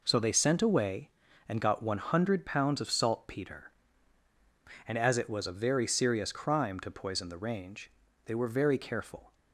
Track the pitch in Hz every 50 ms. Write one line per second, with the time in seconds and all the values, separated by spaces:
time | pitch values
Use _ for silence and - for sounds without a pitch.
0 | _ - - 120 107 113 101 - - 143 165 170 220 233 196 139 104 98 95 107
1 | 143 _ _ _ _ _ - - _ - 110 113 - 107 104 - 113 110 104 98
2 | - - - 165 180 185 196 185 160 - - 147 139 143 147 - 113 - - -
3 | 127 117 107 - _ - - 107 95 - 80 73 - - _ _ _ _ _ _
4 | _ _ _ _ _ _ _ _ _ _ _ _ _ - - - - - 113 117
5 | 117 127 123 117 - - 110 104 95 92 90 98 110 123 135 131 117 104 - -
6 | 127 123 120 110 95 - - - - 151 151 156 135 101 95 92 - 101 - -
7 | - 98 95 - 95 87 85 85 101 117 117 101 90 92 101 - - - _ _
8 | _ _ _ _ _ - 110 117 123 117 113 131 147 147 139 127 - - 120 107
9 | - - - - - - _ _ _ _